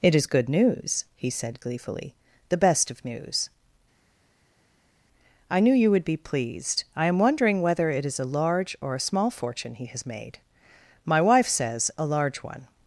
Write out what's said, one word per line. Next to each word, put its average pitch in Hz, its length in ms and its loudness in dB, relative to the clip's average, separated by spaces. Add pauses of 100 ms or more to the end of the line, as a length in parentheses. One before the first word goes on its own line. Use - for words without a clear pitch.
"It 175 140 6
is 143 100 4
good 123 240 0
news," 190 560 0 (100)
he 127 140 -6
said 120 300 -8
gleefully, - 560 -10 (340)
"the 180 80 0
best 170 320 2
of - 160 -14
news. - 440 -6 (2000)
I 180 120 2
knew 240 120 6
you 226 180 6
would 190 140 4
be 160 120 -2
pleased. - 680 -4 (120)
I 160 100 0
am 180 120 2
wondering 226 420 2
whether 170 300 2
it 139 140 -2
is 143 140 -4
a 135 60 -4
large 160 560 -2
or 135 140 -4
a 131 60 -6
small 202 300 0
fortune 120 440 -8
he 120 120 -10
has - 180 -10
made. 117 340 -12 (680)
My 156 160 2
wife 240 260 6
says 117 500 -2
a 160 80 -4
large 147 340 -2
one." 127 280 -14 (200)